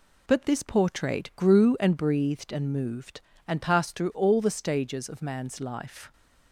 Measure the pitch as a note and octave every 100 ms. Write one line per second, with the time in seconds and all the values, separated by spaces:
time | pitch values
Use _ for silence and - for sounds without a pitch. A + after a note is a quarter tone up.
0 | _ _ - C4 - C#4+ - G#3+ F#3 -
1 | C3+ A2+ - - F#3 G3 A3+ C4 G3 D#3+
2 | D3+ D3 C#3+ D3 - D3 C#3+ C#3 B2+ A#2
3 | - - _ _ - D#3+ - F3 E3 -
4 | F3 - F#3+ A3+ G#3+ - - C#3+ C3 C3+
5 | B2 D3+ D3 C3 B2+ - C3 A#2 - -
6 | - _ _ _ _